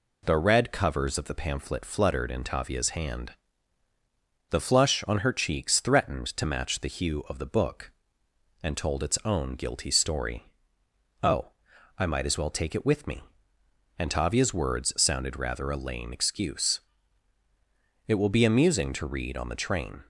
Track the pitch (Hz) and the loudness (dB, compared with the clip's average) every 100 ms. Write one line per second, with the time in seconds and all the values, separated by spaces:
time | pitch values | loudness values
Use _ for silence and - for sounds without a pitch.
0 | _ _ - 80 92 113 120 - 90 69 | _ _ 2 4 6 4 4 0 0 2
1 | 69 76 - 71 80 69 - 65 - - | 0 -2 -6 -4 -2 -4 -4 -6 -4 2
2 | 98 67 60 62 - 65 64 64 62 - | 2 2 -2 -4 -4 -4 -4 -2 -2 -2
3 | 76 60 60 - _ _ _ _ _ _ | -6 -6 -10 -14 _ _ _ _ _ _
4 | _ _ _ _ _ 85 - 127 135 - | _ _ _ _ _ -2 4 4 6 2
5 | - 104 127 - - 135 - - - 135 | 0 2 2 0 -2 -2 0 0 4 2
6 | - 67 60 - 78 65 - - - - | 2 -8 -6 -4 -2 -2 -4 -4 -6 -4
7 | 87 73 - 67 69 113 85 - - _ | -2 -2 -6 -8 0 0 0 -4 -20 _
8 | _ _ _ _ _ _ 82 73 80 69 | _ _ _ _ _ _ -6 -2 -2 -2
9 | 73 - 110 95 65 65 64 60 69 - | -2 -2 0 -2 -2 -6 -6 -6 0 2
10 | - 76 58 58 - _ _ _ _ _ | 2 -2 -4 -6 -14 _ _ _ _ _
11 | _ _ 175 73 - _ _ - - - | _ _ 2 2 -2 _ _ -20 -20 -2
12 | 87 69 67 - 78 - 80 - 131 147 | 0 0 0 0 -2 -2 -4 0 0 0
13 | - 62 - _ _ _ _ _ _ - | -2 -8 -12 _ _ _ _ _ _ -4
14 | 80 80 82 117 131 87 67 62 - - | -2 2 2 4 2 0 0 0 -2 0
15 | - 65 65 64 62 62 69 71 65 60 | 2 2 -2 -4 -4 -4 -4 -4 -4 -8
16 | 58 62 - - 87 - - - _ _ | -10 -4 -4 -2 -6 -2 -2 -2 _ _
17 | _ _ _ _ _ _ _ _ _ _ | _ _ _ _ _ _ _ _ _ _
18 | - 104 101 113 113 113 170 127 69 69 | -2 2 4 6 6 6 4 2 -2 -4
19 | 69 67 62 62 60 58 - 92 53 - | -4 -4 -6 -6 -8 -6 -2 -2 -4 -12